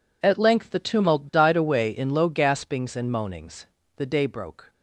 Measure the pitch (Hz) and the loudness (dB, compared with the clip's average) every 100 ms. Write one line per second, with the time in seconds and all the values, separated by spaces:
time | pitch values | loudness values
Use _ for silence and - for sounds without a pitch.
0 | _ _ 196 196 220 226 - 185 - 220 | _ _ 0 4 2 2 -2 -8 -2 0
1 | 185 151 143 160 156 165 156 131 110 110 | 2 2 2 4 4 4 2 0 0 -2
2 | 131 147 170 151 143 139 - 135 127 123 | -2 0 0 2 0 0 -4 -8 -6 -6
3 | 123 120 104 87 80 - - _ _ _ | -4 -4 -6 -10 -14 -20 -20 _ _ _
4 | 139 151 139 113 85 - - _ | -4 -2 -2 -6 -14 -16 -20 _